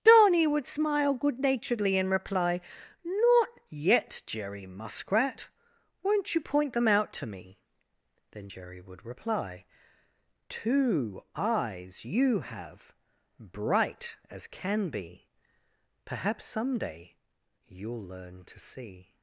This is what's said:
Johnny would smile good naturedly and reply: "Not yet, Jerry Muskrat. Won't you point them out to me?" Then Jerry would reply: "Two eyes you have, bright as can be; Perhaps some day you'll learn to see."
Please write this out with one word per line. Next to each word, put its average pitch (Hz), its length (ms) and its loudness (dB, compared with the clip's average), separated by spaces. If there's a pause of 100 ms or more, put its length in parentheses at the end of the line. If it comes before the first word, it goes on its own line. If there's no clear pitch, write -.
Johnny 403 420 10
would 294 180 2
smile 294 480 2
good 254 260 0
naturedly 226 580 0
and 190 120 2
reply: 180 520 0 (420)
"Not 466 460 4 (200)
yet, 165 560 0
Jerry 101 400 -6
Muskrat. 113 840 -4 (540)
Won't 403 300 0
you 330 80 0
point 294 320 0
them 240 140 2
out 208 260 2
to - 120 -8
me?" 95 340 -12 (720)
Then 101 180 -12
Jerry 90 340 -12
would 92 240 -16
reply: 113 600 -4 (840)
"Two 202 760 0 (120)
eyes 117 680 -4
you 220 360 2
have, 87 520 -12 (460)
bright 117 800 -2 (120)
as 98 180 -12
can 196 440 -4
be; 92 380 -8 (760)
Perhaps 160 400 -4
some 254 320 -2
day 85 400 -8 (500)
you'll 107 360 -8
learn 92 420 -12
to - 140 -18
see." 95 640 -12